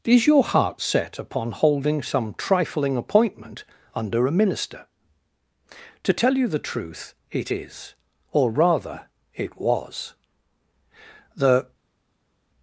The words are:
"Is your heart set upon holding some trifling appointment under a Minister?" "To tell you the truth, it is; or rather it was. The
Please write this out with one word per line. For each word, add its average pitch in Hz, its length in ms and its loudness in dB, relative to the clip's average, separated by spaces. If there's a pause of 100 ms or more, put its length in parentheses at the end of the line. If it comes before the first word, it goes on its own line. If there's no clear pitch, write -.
"Is 233 220 4
your 294 180 6
heart 107 380 0
set - 380 -2
upon 117 320 -4
holding 147 500 2
some 113 320 -4
trifling 143 640 -2
appointment 123 680 0 (280)
under 113 320 0
a 139 60 0
Minister?" - 560 -2 (1120)
"To - 120 0
tell 262 240 0
you 262 100 0
the 160 180 -4
truth, - 480 -8 (160)
it 123 240 -4
is; 78 440 -8 (360)
or 135 200 2
rather 127 580 0 (260)
it 98 220 -8
was. - 580 -4 (1200)
The 131 340 2 (920)